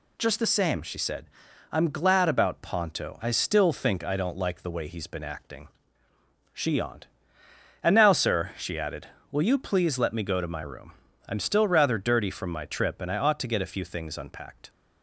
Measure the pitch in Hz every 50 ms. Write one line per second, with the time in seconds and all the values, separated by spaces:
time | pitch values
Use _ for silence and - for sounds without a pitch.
0 | _ _ _ - - 233 214 - 226 - - - 190 165 120 80 73 - - 92
1 | - - 76 69 71 - _ - - - - - - _ - 160 170 156 139 147
2 | 160 185 190 190 185 165 135 117 101 92 - _ - - - 90 85 80 - -
3 | 78 76 - - - 120 117 - - - - 208 196 175 139 - - 123 98 87
4 | - 82 98 95 92 90 73 90 92 90 87 - - 87 82 85 78 73 82 82
5 | 78 - - 78 76 73 73 - _ _ 73 71 73 - _ _ _ _ _ _
6 | _ _ _ _ _ _ _ _ _ _ _ - - 160 156 117 78 65 - -
7 | - _ _ _ _ _ _ _ - - - - - - _ _ - 165 190 226
8 | 214 208 185 - - 110 92 85 85 85 - - - - 85 78 76 76 76 76
9 | - - - _ _ _ - 147 165 214 269 269 - - 208 185 175 165 127 127
10 | 123 104 - 113 104 98 95 92 87 82 82 78 80 73 64 50 50 - - -
11 | _ _ _ _ _ - 101 104 - - - 208 220 190 180 160 147 131 117 104
12 | 98 120 120 117 107 95 - - 101 90 85 78 76 - - - 110 87 80 -
13 | 92 87 95 104 120 147 151 - - 117 113 101 95 - - 98 87 - - 85
14 | 80 78 - 73 71 71 - - - - - _ - - _ _ _ _ _ _